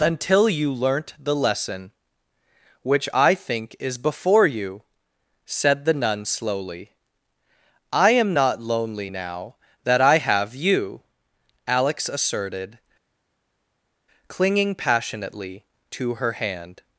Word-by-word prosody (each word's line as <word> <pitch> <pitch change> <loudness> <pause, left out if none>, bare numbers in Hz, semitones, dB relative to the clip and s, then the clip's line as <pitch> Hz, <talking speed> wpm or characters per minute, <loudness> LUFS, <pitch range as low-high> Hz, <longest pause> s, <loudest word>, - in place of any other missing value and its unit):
"Until 185 +7 +3
you 150 -7 -1
learnt 130 +4 -2
the 145 0 -2
lesson 95 -8 -2 0.9
which 140 +2 +1
I - - +6
think 115 -10 -6
is 125 -2 -5
before 180 - +4
you," 100 -7 -7 0.6
said 140 0 +1
the 160 - +4
nun 110 -7 -2
slowly. 95 -5 -5 1.0
"I 200 +4 +6
am 230 -6 +3
not 135 -6 +2
lonely 115 -3 -4
now 90 -2 -9 0.3
that 125 +1 +4
I 140 +5 +7
have 100 -3 0
you," 185 +9 -1 0.6
Alex 135 +4 0
asserted, 100 -5 -3 1.5
clinging 200 +2 +1
passionately 105 - -3 0.3
to 120 -2 -4
her 115 0 -2
hand. 90 -5 -7
125 Hz, 110 wpm, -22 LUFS, 105-150 Hz, 1.5 s, I